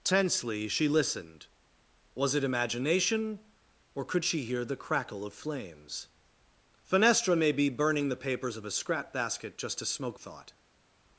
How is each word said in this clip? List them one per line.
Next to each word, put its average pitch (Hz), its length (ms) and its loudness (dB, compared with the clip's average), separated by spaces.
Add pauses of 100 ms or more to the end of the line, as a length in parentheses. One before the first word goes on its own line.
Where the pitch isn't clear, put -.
Tensely 123 640 2
she 147 220 2
listened. 92 580 0 (680)
Was 135 200 2
it 139 80 2
imagination 147 960 0 (540)
or 139 120 -4
could 175 200 0
she 151 180 0
hear 123 220 -2
the 131 100 -2
crackle 120 520 -2
of 104 60 -8
flames? 87 760 -8 (760)
"Fenestra 190 540 4
may 156 140 4
be 143 180 2
burning 143 400 2
the 131 60 0
papers 123 420 -4
of 101 80 -10
a 104 60 -6
scrap - 420 -4
basket 117 460 -4
just - 180 -6
to - 80 -8
smoke 127 340 -4
thought. 78 380 -16 (680)